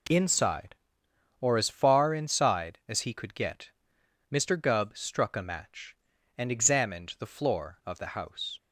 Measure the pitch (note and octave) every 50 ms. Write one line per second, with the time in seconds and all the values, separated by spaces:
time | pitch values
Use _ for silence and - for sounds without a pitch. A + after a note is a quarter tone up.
0 | _ - D#3+ F3 F#3+ F3 - - B2 G2 D#2+ D2 - - - _ _ _ _ _
1 | _ _ _ _ _ _ _ _ B2+ B2 A#2+ A2+ G#2 - - - - C3+ C3+ C3+
2 | D3 D#3 D#3 D#3 D#3 D3+ - - D3 B2 G2 F2 E2 E2+ - _ _ - A2 -
3 | - B2 A#2 - - G2+ - - A2+ E2 - _ - - _ _ _ _ _ _
4 | _ _ _ _ _ _ C#3 C#3+ - - F#3 E3 - C#3 A#2 G#2+ G#2 G2+ - -
5 | - - - - B2+ - - - F#2 F2 F2 D#2 - _ _ - - - - _
6 | _ _ _ _ _ _ _ - B2 B2 B2+ A#2 - C3+ C#3+ C#3 B2 G#2 F2+ F2
7 | F2 E2+ - _ A2+ - - - D3 C#3 G#2+ E2 D2 D#2 - _ _ - F2+ -
8 | - E2+ - G#2+ F2+ - - - - - - - _ _